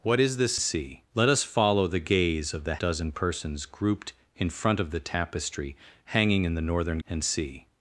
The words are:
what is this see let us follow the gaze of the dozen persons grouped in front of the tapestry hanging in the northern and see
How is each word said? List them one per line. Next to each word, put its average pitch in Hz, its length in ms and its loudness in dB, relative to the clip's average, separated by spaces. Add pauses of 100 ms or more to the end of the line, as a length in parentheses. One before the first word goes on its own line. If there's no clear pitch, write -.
what 117 160 2
is 131 180 2
this 123 220 2
see - 440 -4 (140)
let 113 120 6
us 143 140 4
follow 101 460 4
the 92 100 -2
gaze 85 560 0
of 78 80 -6
the 78 160 -4
dozen 82 340 -2
persons 78 540 -6
grouped - 480 -2 (200)
in 90 140 0
front 107 320 0
of 82 100 -4
the 80 100 -4
tapestry 80 760 -6 (300)
hanging 104 380 2
in 82 100 0
the 80 80 -2
northern 82 460 0
and 80 140 -4
see 73 440 -6 (140)